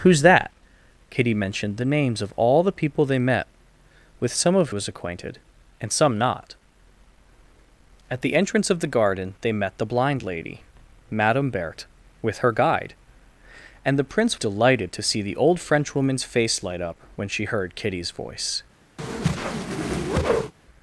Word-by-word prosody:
Who's 180 -5 +7
that?" 180 +2 +8 0.6
Kitty 120 -3 +1
mentioned 105 0 -3
the 125 +4 0
names 130 -8 +1
of 100 - -8
all 130 +9 +5
the 200 - +2
people 155 -4 0
they 135 -1 +1
met, 125 -3 +2 0.7
with 125 0 -2
some 175 +1 +4
of 180 -7 +3
was 100 +1 -5
acquainted 85 -4 -10 0.4
and - - -6
some - - +4
not. - - -2 1.6
At 125 0 -6
the - - 0
entrance 200 +5 +3
of 175 -4 +2
the 170 - -1
garden 95 -8 0
they 115 -2 +1
met 95 -3 -3
the 115 - -2
blind 125 +3 0
lady, 85 -4 -8 0.5
Madame 110 +6 +2
Berthe, - - -6 0.4
with - - -2
her - - +3
guide, - - +1 0.9
and 135 +1 +2
the 140 -1 -1
prince 220 +1 +1
delighted 110 -3 +2
to 105 - -8
see 110 +2 +2
the 100 -2 -6
old 175 +1 +4
Frenchwoman's 140 -4 +1
face 115 -2 +1
light 90 -2 -7
up 85 -1 -7 0.2
when 100 -2 -6
she 105 +2 -2
heard 95 -3 -4
Kitty's 90 -5 -4
voice. - - -4
120 Hz, 155 wpm, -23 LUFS, 100-145 Hz, 1.6 s, that